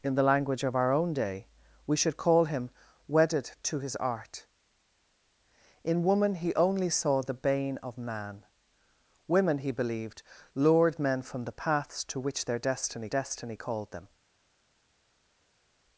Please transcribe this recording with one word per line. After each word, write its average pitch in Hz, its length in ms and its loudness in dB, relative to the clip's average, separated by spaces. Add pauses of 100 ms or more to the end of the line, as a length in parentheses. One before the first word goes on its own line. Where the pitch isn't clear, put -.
In 135 120 0
the 135 80 4
language 135 400 2
of 127 120 -2
our 127 160 4
own 165 220 2
day, 101 340 -4 (380)
we 147 100 2
should 151 220 0
call 170 280 4
him 131 260 -4 (360)
"wedded 156 440 2 (120)
to 151 160 -4
his 131 180 -6
art." 113 500 -6 (1400)
In 165 200 2
woman 202 320 2
he 170 200 -4
only 185 340 2
saw 139 320 2
the 131 120 -4
bane 139 500 0
of 120 140 -8
man. 107 480 -8 (840)
Women, 170 320 4
he 135 120 -4
believed, 113 520 -4 (320)
lured 160 440 4
men 135 220 0
from 123 240 -8
the 131 60 -6
paths - 540 -2
to - 140 -6
which 135 260 -4
their 120 140 -2
destiny 120 500 -4
destiny 123 480 -6
called 107 360 -6
them. 90 180 -12 (1900)